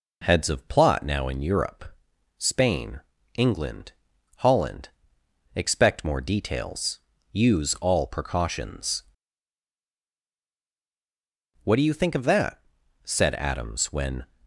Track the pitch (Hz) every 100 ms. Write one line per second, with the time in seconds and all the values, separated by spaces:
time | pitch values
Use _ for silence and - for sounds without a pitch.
0 | _ _ - 87 - 71 _ - 156 -
1 | 71 71 65 65 76 95 - - - -
2 | _ _ _ _ - - 127 76 55 62
3 | _ _ _ - 127 90 69 53 - _
4 | _ _ _ _ 123 127 71 50 - _
5 | _ _ _ _ _ - 98 - 113 -
6 | 80 69 64 101 - 62 87 - - -
7 | _ _ _ 98 120 90 73 - 90 87
8 | 67 - - 90 85 - 55 90 - -
9 | _ _ _ _ _ _ _ _ _ _
10 | _ _ _ _ _ _ _ _ _ _
11 | _ _ _ _ _ _ - 117 151 147
12 | 175 156 123 196 120 - _ _ _ _
13 | - - 80 - 73 67 57 53 - 73
14 | 69 64 - _